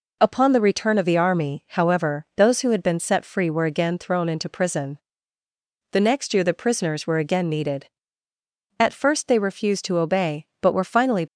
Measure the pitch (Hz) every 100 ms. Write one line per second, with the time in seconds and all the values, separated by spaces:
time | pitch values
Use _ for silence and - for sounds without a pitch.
0 | _ _ 208 - 269 254 208 - 220 214
1 | 175 170 180 175 147 143 _ - 170 175
2 | 160 147 - - 214 247 254 214 180 170
3 | - 190 - - 170 156 160 151 170 175
4 | - 180 170 160 170 - 180 165 139 147
5 | _ _ _ _ _ _ _ _ _ 196
6 | 208 277 - 202 180 170 240 240 170 151
7 | - 160 151 185 175 156 147 139 - _
8 | _ _ _ _ _ _ _ _ 226 -
9 | 277 302 - 233 196 - 208 196 - 175
10 | 165 190 175 151 - _ 190 185 185 233
11 | 262 208 160